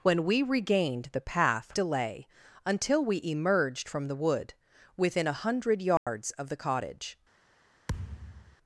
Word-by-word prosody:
When 175 -3 +5
we 210 +10 +4
regained 195 - +1
the 130 - -3
path 160 - +1
delay 135 - -1 0.4
until 255 +10 +3
we 200 - 0
emerged 155 -4 +1
from 145 -3 -4
the 140 - -4
wood 160 +3 -1 0.4
within 180 -3 +2
a 145 - -1
hundred 225 -2 +1
yards 120 -12 0
of 140 -1 -9
the 150 - -5
cottage. 130 -1 -4
170 Hz, 130 wpm, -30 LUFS, 140-195 Hz, 0.4 s, When